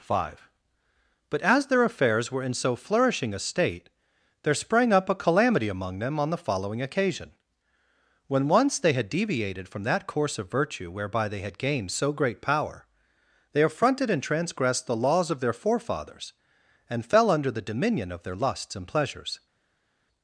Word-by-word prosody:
Five, - - -4 0.8
But - - -3
as 270 +5 +5
their 255 -3 +5
affairs 115 - +2
were 135 0 -3
in 130 -1 -4
so 125 +1 0
flourishing 195 - +1
a - - -7
state, 100 - -1 0.5
there 150 - +2
sprang 235 +6 +3
up 190 0 +5
a 195 - +3
calamity 190 - +4
among 95 -1 -7
them 135 +7 -3
on 145 +2 0
the 170 0 -4
following 100 - -3
occasion. 185 +7 -2 0.9
When 135 0 +1
once 230 - +5
they - - +4
had 125 -6 -2
deviated 110 - -3
from 100 +2 -10
that 195 - 0
course 150 -2 -2
of 105 -4 -8
virtue 125 - -3
whereby 105 +3 -2
they 105 -1 -7
had 100 +1 -9
gained 135 -8 -2
so 140 +8 0
great 135 -10 -1
power, - - -1 0.7
they 145 - +4
affronted 235 - +3
and 180 - +1
transgressed 135 -6 -1
the 120 - -1
laws 165 +9 +2
of 155 - -5
their 120 -4 0
forefathers, 205 - -4 0.6
and 120 -1 -5
fell 220 - +6
under 150 -7 +2
the 115 -3 -6
dominion 115 - -2
of 85 -1 -11
their 90 0 -8
lusts - - -3
and - - -10
pleasures. - - -3
135 Hz, 170 wpm, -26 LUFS, -, 0.9 s, fell